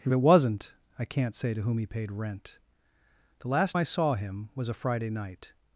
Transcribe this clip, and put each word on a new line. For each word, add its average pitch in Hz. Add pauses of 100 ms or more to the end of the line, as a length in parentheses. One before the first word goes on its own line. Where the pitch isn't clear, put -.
If 131
it 131
wasn't 135 (260)
I 117
can't 120
say 117
to 107
whom 117
he 110
paid 110
rent. 101 (800)
The -
last 175
I 175
saw 151
him 101
was 123
a 117
Friday 117
night. 104 (220)